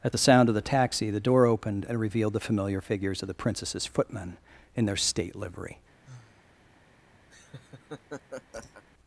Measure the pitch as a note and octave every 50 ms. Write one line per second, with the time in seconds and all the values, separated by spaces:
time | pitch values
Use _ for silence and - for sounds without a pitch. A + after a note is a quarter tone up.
0 | - A#2+ - G#2+ - C#3+ C3 B2+ B2 A#2 G#2+ G#2 - - C#3+ C3+ B2+ A#2 - -
1 | A#2 G#2+ G2+ G#2 G#2 B2+ B2+ C3 B2 A#2+ A2+ G#2 - G#2+ G2+ G2+ - - A#2+ A2+
2 | A2 G#2 G2 A2+ G#2+ G#2+ G2+ G#2+ - - A2 G2+ G2 G2+ G2 F#2+ - - A2+ F#2+
3 | G2 G2 F#2+ - - F#2+ F2+ - - A#2+ G2 - G#2 - - F2+ - - - -
4 | - - - G#2 F2+ F2+ F2+ - _ - - - - _ _ B2 A2+ G2+ G2+ -
5 | - - - - F2 F2+ - G2 G2+ F#2 F2+ - - - - - _ _ - _
6 | _ C3+ B2+ B2 - - _ _ _ _ _ _ _ _ _ _ _ _ _ _
7 | _ _ _ _ _ _ - - - - - C3+ - _ - - _ _ D#3 -
8 | _ _ D3+ C#3 _ _ C3+ B2+ - _ - A2+ A2 - _ G#2 _ _ _ _
9 | _